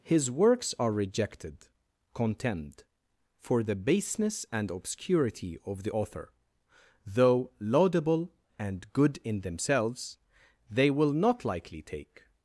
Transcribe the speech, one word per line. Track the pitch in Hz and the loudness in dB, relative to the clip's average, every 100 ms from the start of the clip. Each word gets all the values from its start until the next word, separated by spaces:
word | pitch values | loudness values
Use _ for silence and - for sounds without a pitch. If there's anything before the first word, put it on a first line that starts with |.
His | - 165 123 | 2 2 2
works | 131 214 247 - - | 2 4 4 -2 -2
are | 117 | 0
rejected, | 104 98 104 104 - 82 73 - _ _ _ _ | 2 0 -2 -4 -6 -14 -14 -20 _ _ _ _
contemned, | - 113 104 123 90 73 - _ _ _ _ _ _ | -4 -2 -2 -4 -4 -8 -16 _ _ _ _ _ _
for | - 120 | -2 0
the | 107 | 0
baseness | 98 95 202 - - 214 - - | -2 0 0 0 -4 -4 -4 -6
and | 110 104 | -4 -4
obscurity | 95 - - - 175 123 - 90 82 - | -6 -8 -12 0 2 2 -2 -10 -10 -8
of | 98 | -6
the | 101 | -4
author, | 107 104 - - _ _ _ _ _ _ _ 104 | -4 -4 -8 -16 _ _ _ _ _ _ _ -6
though | 101 127 127 127 _ | 4 4 4 0 _
laudable | 104 135 185 170 156 165 175 _ _ - | 2 4 4 2 2 0 -2 _ _ -8
and | 101 95 - | -6 -6 -4
good | - 147 139 | 4 4 2
in | 117 104 | -6 -4
themselves, | 92 85 - 139 110 127 - - _ _ _ _ _ | -4 -6 0 0 0 -4 -14 -16 _ _ _ _ _
they | 107 143 | 2 2
will | 139 151 | 4 2
not | 147 214 240 | 4 2 2
likely | 113 90 - 80 | -4 -6 -8 -16
take. | - 76 71 - _ _ | -10 -12 -12 -20 _ _